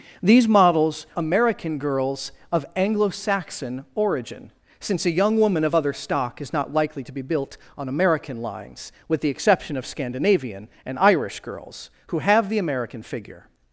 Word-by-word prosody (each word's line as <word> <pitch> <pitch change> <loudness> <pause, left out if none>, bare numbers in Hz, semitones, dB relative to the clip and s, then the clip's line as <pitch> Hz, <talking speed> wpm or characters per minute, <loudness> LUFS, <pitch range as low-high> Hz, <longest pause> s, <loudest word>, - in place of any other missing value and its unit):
These 225 +5 +7
models 160 -7 +4
American 170 -2 0
girls 135 -1 -3 0.2
of 165 -4 0
Anglo 210 +2 +1
Saxon 175 - -4
origin, 210 -1 -3 0.3
since 190 -4 -3
a 175 - +3
young 205 +6 +2
woman 195 -8 +3
of 155 +2 +2
other 145 -4 +2
stock 125 +1 -4
is 140 - -9
not 145 -2 -2
likely 155 -3 -1
to 125 - -16
be 135 -1 -7
built 135 0 -4 0.2
on 140 -2 -7
American 150 -5 0
lines 115 - -10 0.2
with 160 -2 0
the 150 - 0
exception 155 -1 +1
of 130 - -6
Scandinavian 125 - -1 0.2
and 130 0 -8
Irish 200 +2 +3
girls, - - -12 0.2
who 165 - -3
have 205 +3 +4
the 220 0 0
American 125 - -4
figure. - - -12
155 Hz, 160 wpm, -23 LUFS, 135-195 Hz, 0.3 s, These